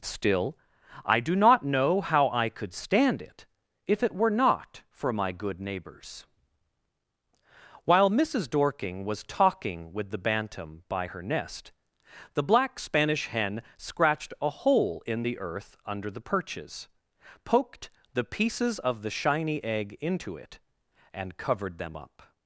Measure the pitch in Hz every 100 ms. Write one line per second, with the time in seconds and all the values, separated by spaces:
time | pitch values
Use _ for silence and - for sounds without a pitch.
0 | - - 107 95 107 - _ _ _ -
1 | - 113 120 185 214 254 143 135 139 190
2 | - 156 135 117 113 - 98 - - 208
3 | 277 180 - - - _ _ _ - 208
4 | 240 185 226 214 262 104 - - _ _
5 | 139 107 95 90 101 90 98 98 82 -
6 | - - - _ _ _ _ _ _ _
7 | _ _ _ _ _ - - - - 180
8 | 196 220 311 254 135 147 143 - 95 92
9 | 98 107 - - 190 - 107 85 82 98
10 | 98 101 110 110 107 - 80 80 _ 95
11 | 90 90 92 147 87 - - _ _ _
12 | _ - - - 143 226 262 - - 151
13 | 151 143 - 117 101 107 - - - -
14 | 160 151 - - 147 - 269 262 110 82
15 | - 113 120 117 92 90 - _ - 101
16 | 101 104 - 190 - - 73 - - _
17 | _ _ - - - 240 - - - _
18 | _ - 120 - 220 - 240 214 127 113
19 | 104 - 151 147 160 151 110 110 101 104
20 | 156 185 - 76 64 - _ _ _ _
21 | _ - 95 - - 110 98 85 85 78
22 | 71 - _ _